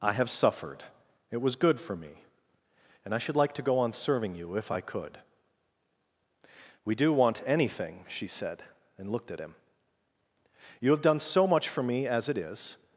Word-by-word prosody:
"I 105 0 +2
have 125 +1 +1
suffered. - - 0 0.5
It 120 - -4
was 130 -2 +1
good 165 +3 +4
for 100 - -7
me, 80 -4 -16 0.8
and 100 - -6
I - - +2
should 150 +6 -4
like 145 -1 +4
to 145 - -5
go 130 -2 +2
on 120 -2 +1
serving 110 -8 -1
you 85 +2 -10
if 110 0 -4
I - - -2
could." - - -9 1.7
"We 110 +1 0
do 150 +5 +4
want 125 -6 +4
anything," - - 0
she - - -7
said, - - -8 0.3
and 95 +1 -10
looked 120 - -5
at - - -9
him. - - -12 1.2
"You 130 +3 +4
have 150 0 +4
done 155 -1 +5
so 155 +5 +4
much 165 -4 +4
for 145 - -3
me 125 +1 -1
as 120 +3 0
it 145 - -1
is. - - -8
125 Hz, 185 wpm, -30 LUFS, 110-150 Hz, 1.7 s, done